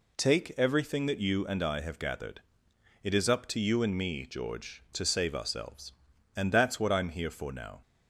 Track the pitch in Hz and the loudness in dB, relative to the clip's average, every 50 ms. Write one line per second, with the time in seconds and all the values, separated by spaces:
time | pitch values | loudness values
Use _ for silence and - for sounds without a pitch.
0 | _ _ _ - - 131 147 180 170 - - - 127 127 139 151 143 - - 143 | _ _ _ 0 4 4 4 4 2 -4 0 2 2 4 4 0 0 0 -2 -2
1 | 143 143 143 - 101 95 98 98 98 - 98 95 87 78 73 76 73 82 76 - | 0 -2 -2 0 0 2 2 2 0 -2 -2 0 0 0 0 -2 -4 -6 -6 -4
2 | 78 71 64 - 62 50 - - _ _ _ _ _ _ _ _ _ _ _ _ | -4 -4 -4 -4 -8 -12 -12 -14 _ _ _ _ _ _ _ _ _ _ _ _
3 | - 101 95 101 92 120 120 123 - - - 117 104 104 113 120 117 104 92 92 | -2 2 2 4 4 4 2 2 0 -6 -2 0 2 2 4 4 2 2 2 0
4 | 95 92 80 67 65 - - 65 60 58 58 58 - - - - - _ - - | 0 0 -2 -4 -6 -8 -8 -6 -6 -4 -6 -8 -10 -14 -16 -18 -20 _ -8 -4
5 | 95 - - 95 90 82 71 64 - - - 60 57 60 - - - - _ _ | -2 0 0 0 0 0 -2 -4 -4 -4 -6 -6 -8 -10 -14 -16 -18 -18 _ _
6 | _ _ _ _ _ _ _ 98 98 95 98 113 127 123 - - 110 104 101 95 | _ _ _ _ _ _ _ -2 0 4 6 4 4 4 2 -2 2 2 2 2
7 | 92 85 76 87 85 78 - - 78 69 67 62 57 52 50 - _ _ _ _ | 0 -2 -4 -4 -4 -4 -4 -6 -8 -8 -8 -8 -10 -12 -14 -16 _ _ _ _
8 | _ | _